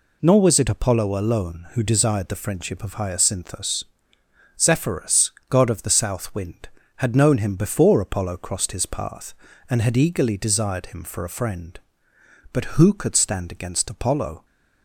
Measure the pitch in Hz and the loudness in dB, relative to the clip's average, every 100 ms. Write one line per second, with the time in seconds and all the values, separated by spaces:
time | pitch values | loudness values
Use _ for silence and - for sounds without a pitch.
0 | _ _ 156 208 190 139 120 104 - 117 | _ _ 6 6 6 4 2 0 2 2
1 | 101 98 107 117 87 85 87 - 107 110 | 2 -2 0 -2 -2 -8 -8 -4 0 2
2 | 113 104 95 101 - 92 - 95 98 - | 2 0 -4 -8 -8 -8 -10 -10 -10 -6
3 | 101 92 - 98 - - - - - _ | -6 0 0 0 -10 -10 -6 -6 -8 _
4 | _ _ _ _ _ - - 165 - 82 | _ _ _ _ _ 0 2 2 -2 -8
5 | - - - _ _ 131 120 110 - - | 0 0 0 _ _ 2 2 0 0 0
6 | 104 95 - 107 87 - - - _ - | 0 -8 -8 -8 -10 -12 -20 -20 _ -4
7 | 127 117 151 131 101 95 104 - 175 151 | 0 4 6 4 0 -2 -4 4 4 4
8 | 92 104 92 87 - 95 - 92 - - | 0 -4 -4 -8 -8 -8 -6 -6 -6 -4
9 | - - - - - - - 120 110 120 | -8 -10 -18 -20 -20 -20 -4 0 0 2
10 | 160 175 127 98 113 107 104 92 - 85 | 2 2 -2 -2 -2 -2 -2 -6 -10 -14
11 | 82 - 90 - 117 90 85 - _ _ | -12 -10 -10 -6 -6 -6 -12 -18 _ _
12 | _ _ _ _ - 131 - - 180 196 | _ _ _ _ -8 -6 -2 6 6 4
13 | 110 - - 98 87 - 90 87 - - | -2 0 0 -4 -8 -10 -6 -4 -4 -4
14 | 120 147 107 82 _ _ _ _ | -2 -2 -4 -10 _ _ _ _